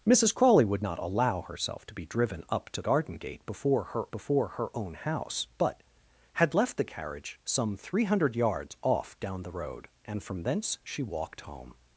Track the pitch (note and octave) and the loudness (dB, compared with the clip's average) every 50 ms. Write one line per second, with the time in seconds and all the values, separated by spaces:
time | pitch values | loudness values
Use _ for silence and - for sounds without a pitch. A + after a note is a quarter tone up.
0 | _ G#3 B3+ A#3 A#3 G#3 - - B3+ C4 A3+ D#3+ A#2 G2 G2+ F#2+ G#2 F#2+ E2+ - | _ 6 6 6 6 2 4 6 8 8 10 8 8 6 4 0 0 -2 -2 -2
1 | F#2 F2 F#2+ G#2+ B2+ B2 G2 F2 - - D#2 - - - - - - - G#2+ - | -4 -2 2 2 2 2 2 0 -4 -8 -8 -6 -6 -6 -6 -10 -12 -12 -10 -10
2 | E2 - - A#2 A#2+ A2 F#2 D#2+ - - G#2 G#2+ - - - - - G#2 B2 D3+ | -10 -4 2 2 2 2 0 -8 -4 -2 -4 -4 -4 -6 -10 -6 0 2 2 2
3 | D#3 - E2 D#2+ - C#2 - - _ - G#2 - - C#3 C#3 A#2 F#2 - - A#2 | 2 -2 -10 -8 -8 -10 -10 -10 _ -10 -10 -2 2 2 2 2 0 -2 -4 -4
4 | G#2+ _ - G#2 - - C#3+ C#3 A#2 G2 - - A#2 - - A#2+ G#2 F2+ D#2+ - | -4 _ -8 -10 -2 0 2 2 2 0 -2 -6 -6 -4 -4 -6 -6 -6 -8 -6
5 | - D3+ D#3+ B2 - - - - - _ _ _ - - - _ _ _ _ _ | -6 -4 -4 -4 -6 -6 -6 -8 -8 _ _ _ 0 0 0 _ _ _ _ _
6 | _ _ _ _ _ _ _ - E3+ D3 E3 F#3 F3+ - - - B2+ - - G2+ | _ _ _ _ _ _ _ 0 2 4 4 2 2 2 0 -2 -4 -2 -4 -8
7 | D#2 D2+ D2 D2 - - - _ _ - - - A#2 G#2+ G2+ - - - - G#3 | -8 -8 -8 -8 -10 -12 -14 _ _ -4 -2 0 0 0 -2 -4 -6 -2 0 0
8 | A#3+ F3+ G#3 G3 E3 C3 G#2+ A#2 A#2+ A2 F2+ D2 C#2+ - - _ - C3 A#2+ C#2+ | 2 2 2 2 2 2 2 4 2 2 2 0 -6 -8 -14 _ 0 2 2 2
9 | - - - _ - G2 F#2+ F#2 F2+ F2+ F2 F2 D#2 C#2 B1+ A#1+ - - _ _ | 0 -6 -10 _ -6 -4 -4 -4 -6 -6 -6 -6 -6 -6 -6 -10 -12 -18 _ _
10 | _ - G#2 G#2 - - G2+ F2+ E2+ A2+ D3 G#3 G#3+ - - - _ - - - | _ -6 -6 -6 -4 -6 -6 -4 -2 -2 -2 -2 -2 -6 -8 -8 _ -10 -6 -6
11 | C3+ G2+ E2 D#2+ D#2+ - - - - - D2 C2 B1 B1 A#1+ _ _ _ _ | -4 -4 -4 -4 -6 -6 -8 -14 -12 -12 -12 -12 -12 -14 -16 _ _ _ _